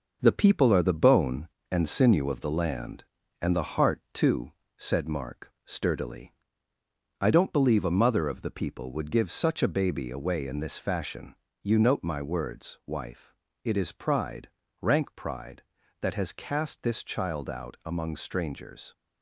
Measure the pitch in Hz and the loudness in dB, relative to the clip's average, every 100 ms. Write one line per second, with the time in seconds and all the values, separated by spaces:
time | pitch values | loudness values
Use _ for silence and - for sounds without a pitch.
0 | _ _ 123 - 202 190 127 98 90 80 | _ _ 4 6 4 6 4 6 2 4
1 | 127 123 69 65 80 _ _ 90 82 - | 6 6 2 -2 -8 _ _ 0 0 4
2 | 127 87 69 65 76 80 82 62 57 55 | 6 6 2 -4 -4 -2 -2 -4 -8 -12
3 | _ _ _ _ 87 87 80 - 135 78 | _ _ _ _ 0 0 -2 0 0 0
4 | _ - 147 71 60 _ _ _ - 87 | _ 0 2 2 -4 _ _ _ -2 -2
5 | 73 73 62 - - _ - - 95 76 | 0 -4 -4 -12 -20 _ -16 -2 0 0
6 | 64 58 64 _ _ _ _ _ _ _ | -4 -8 -16 _ _ _ _ _ _ _
7 | _ _ 101 156 185 147 131 110 85 92 | _ _ 4 4 4 2 4 4 4 4
8 | 120 104 76 65 78 - 76 - 64 71 | 4 2 -2 -4 -8 -4 -6 -6 -6 -6
9 | 76 117 92 - 160 - 110 90 95 71 | 0 0 0 0 -2 0 0 2 0 -2
10 | 62 67 80 87 67 71 78 - - 90 | -6 -4 -2 -2 -2 -4 -4 -6 -4 -4
11 | 80 - - _ _ _ 101 110 113 143 | -4 -10 -14 _ _ _ 2 4 4 2
12 | 82 73 71 85 67 55 - - - 76 | -2 -4 -2 -2 -4 -8 -16 -16 -8 -6
13 | 60 58 _ _ _ _ 117 101 87 - | -8 -14 _ _ _ _ -2 -2 -2 -4
14 | - 143 65 57 - _ _ _ 90 147 | -2 -2 -2 -10 -16 _ _ _ 0 0
15 | - - - 62 58 - _ _ _ _ | -2 -8 -8 -8 -10 -16 _ _ _ _
16 | - 104 98 - - 147 156 - 120 113 | -4 -2 -4 -6 -6 -4 -4 -4 -4 -4
17 | - - 92 78 73 64 60 - 85 85 | -6 -4 -2 -4 -6 -8 -10 -12 -6 -4
18 | 80 76 - 92 80 67 55 - - _ | -4 -6 -4 -4 -4 -8 -14 -16 -18 _
19 | _ _ | _ _